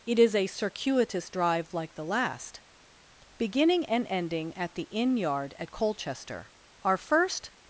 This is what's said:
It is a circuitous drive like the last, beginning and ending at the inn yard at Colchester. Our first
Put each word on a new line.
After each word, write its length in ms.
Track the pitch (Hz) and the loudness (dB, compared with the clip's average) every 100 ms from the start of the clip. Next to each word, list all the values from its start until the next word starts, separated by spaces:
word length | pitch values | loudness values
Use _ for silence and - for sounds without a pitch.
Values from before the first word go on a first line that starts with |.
It 140 | - 233 | 2 6
is 160 | 233 | 6
a 140 | 208 196 | 6 0
circuitous 800 | - 202 - 269 269 233 185 - | -2 -6 -2 0 2 2 -2 -6
drive 460 | 185 175 165 165 | 0 2 2 -2
like 180 | 175 160 | -6 -6
the 120 | - | -8
last, 560 | 156 220 220 117 - - - - - - - - - - | -4 -2 -2 -4 -14 -18 -20 -20 -20 -20 -20 -20 -20 -4
beginning 480 | 226 233 320 359 294 | -2 4 4 4 2
and 180 | 233 233 | -2 0
ending 460 | 185 170 165 160 190 | -2 -2 -4 -6 -6
at 180 | 175 | -6
the 140 | - - | -6 -6
inn 260 | 214 247 247 | -2 0 2
yard 380 | 170 139 139 - | 0 -2 -4 -10
at 120 | 170 | -12
Colchester. 800 | - 220 208 - 127 - 92 - - - - | -2 -2 -2 -8 -8 -10 -12 -12 -20 -20 -4
Our 140 | 190 190 | -2 -2
first 540 | - 302 370 - - - | 4 4 4 -2 -10 -20